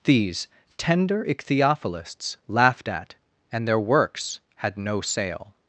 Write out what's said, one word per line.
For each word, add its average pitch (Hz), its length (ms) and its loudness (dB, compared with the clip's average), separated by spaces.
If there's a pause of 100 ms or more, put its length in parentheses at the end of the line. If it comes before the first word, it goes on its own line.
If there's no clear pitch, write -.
These 104 440 2 (300)
tender 185 460 2
ichthyophilists 139 1160 -2 (100)
laughed 120 400 2
at, 87 280 -8 (360)
and 113 160 -4
their 113 120 2
works 113 600 0 (160)
had 101 220 -6
no 101 240 -4
sale. 95 520 -6 (160)